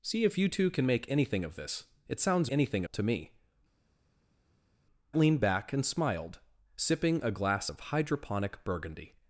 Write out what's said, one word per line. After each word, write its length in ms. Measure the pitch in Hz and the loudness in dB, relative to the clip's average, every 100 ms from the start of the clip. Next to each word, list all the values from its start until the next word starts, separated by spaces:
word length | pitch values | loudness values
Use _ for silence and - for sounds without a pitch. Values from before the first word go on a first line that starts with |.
"See 220 | - 220 | -4 2
if 140 | 220 - | 2 2
you 100 | 196 | 0
two 220 | - 185 | 2 0
can 160 | 143 | 2
make 240 | 131 120 - | 2 2 2
anything 340 | 143 131 98 | 0 2 0
of 120 | 82 | -4
this. 320 | 80 76 - - _ - | -8 -10 -10 -12 _ -8
It 120 | - | -2
sounds 320 | 196 180 139 | 0 2 2
anything 340 | 139 135 98 87 | 2 2 0 -2
to 120 | - | -2
me." 360 | 104 110 82 _ _ _ _ _ _ _ _ _ _ _ _ _ _ _ _ _ _ 160 | 0 -2 -4 _ _ _ _ _ _ _ _ _ _ _ _ _ _ _ _ _ _ 4
Leaned 240 | 156 151 | 4 6
back 320 | 101 95 - | 2 2 0
and 120 | 139 | -2
smiled, 560 | 135 - 151 85 82 - _ _ _ - | -2 0 -2 -2 -6 -14 _ _ _ -8
sipping 460 | - 160 170 165 | -2 0 2 0
a 100 | 117 | 0
glass 380 | 101 98 101 - | 0 0 0 -4
of 120 | - | -10
hydroponic 840 | - 147 151 147 - 101 101 - | -2 -2 0 -4 -2 -2 -2 -6
burgundy. 500 | - 87 82 78 - _ | -6 -4 -6 -12 -16 _